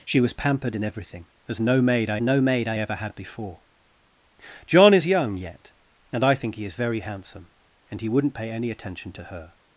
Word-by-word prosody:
She 140 - +2
was 120 -1 +1
pampered 135 -5 -2
in 105 - -4
everything, 90 -5 -10 0.2
as - - -7
no 125 +3 +2
maid 120 -3 +2
I 105 +1 -3
no 130 +3 +2
maid 130 -3 +1
I 110 -1 -3
ever 110 0 -4
had 105 +2 -9
before. 95 -2 -13 1.0
John 195 +4 +9
is 180 -4 +4
young 175 - +1
yet, 90 -2 -14 0.4
and - - -1
I 135 +1 +5
think 115 -4 -7
he 110 - -9
is 100 - -10
very 120 -2 -3
handsome, 100 -3 -12 0.4
and - - -10
he 115 - -5
wouldn't 140 +4 0
pay 115 0 -8
any 115 +1 -5
attention 100 -5 -11
to - - -14
her. 85 -1 -16
115 Hz, 210 wpm, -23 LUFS, 105-130 Hz, 1.0 s, John